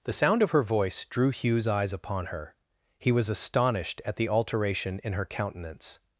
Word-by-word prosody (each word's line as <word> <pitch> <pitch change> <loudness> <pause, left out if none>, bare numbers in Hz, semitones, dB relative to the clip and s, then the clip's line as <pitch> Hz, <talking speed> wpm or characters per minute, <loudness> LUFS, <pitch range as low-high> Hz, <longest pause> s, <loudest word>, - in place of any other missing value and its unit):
The - - -1
sound 215 +3 +6
of 205 - +2
her 150 -3 +5
voice 105 -4 0
drew 130 +2 +1
Hugh's 115 -1 0
eyes 100 -2 +1
upon 95 -1 -6
her: - - -10 0.4
he 125 - +2
was 120 -2 +2
astonished 115 -3 +2
at - - -5
the 115 0 -1
alteration 105 -3 -1
in 110 -4 -5
her 100 0 -2
countenance. 90 -5 -5
110 Hz, 185 wpm, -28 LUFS, 95-120 Hz, 0.4 s, sound